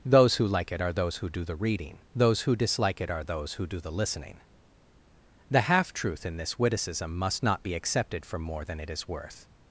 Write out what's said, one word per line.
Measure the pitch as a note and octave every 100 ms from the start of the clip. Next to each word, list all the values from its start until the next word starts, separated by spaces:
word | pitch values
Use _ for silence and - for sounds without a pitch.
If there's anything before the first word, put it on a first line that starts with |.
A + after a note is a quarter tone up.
Those | C3 C3+ B2
who | - G#2+
like | F#2 E2+
it | F2
are | F2+
those | F2 F2 -
who | F2+
do | F2+
the | E2+
reading; | D#2+ A2 G#2+ D2+ E2 -
those | A#2+ A#2 A2
who | -
dislike | A2+ A#2 - G2+ -
it | F2+
are | E2
those | D2+ E2 D2
who | - F2
do | F2+
the | D#2
listening." | E2+ G2+ D#2+ C#2+ - - - _ _ _ - _ - - - -
The | C3
half | A2 F#3 F3+
truth | - A2 D#2
in | F#2 E2
this | D#2+ -
witticism | A#2+ A2+ - E2 E2
must | E2+ F#2 -
not | A#2 F#2+
be | F#2+
accepted | E2+ - C3 - F2
for | - E2+
more | D#2+ D#2
than | D2+ D#2
it | D#2
is | D#2 -
worth. | D#2+ - - - - -